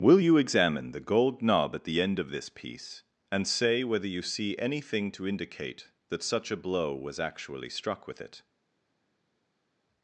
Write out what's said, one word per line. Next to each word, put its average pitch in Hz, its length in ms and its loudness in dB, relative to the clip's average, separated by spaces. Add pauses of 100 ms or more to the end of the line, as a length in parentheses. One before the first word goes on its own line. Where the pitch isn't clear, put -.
"Will 147 180 10
you 170 200 6
examine 90 560 2
the 73 80 -8
gold 120 420 2
knob 80 320 4
at 76 80 -8
the 82 180 0
end 92 200 0
of 69 100 -6
this 69 220 -8
piece - 520 -16 (300)
and 98 140 -2
say 120 360 2
whether 107 240 -2
you 90 140 -4
see 101 380 -4
anything 117 540 -4
to 95 140 -8
indicate 80 640 -8 (200)
that 85 140 -4
such - 280 -4
a 107 60 -2
blow 85 380 -2
was 71 240 -8
actually 69 520 -8
struck - 360 -8
with - 140 -12
it?" - 220 -16 (1600)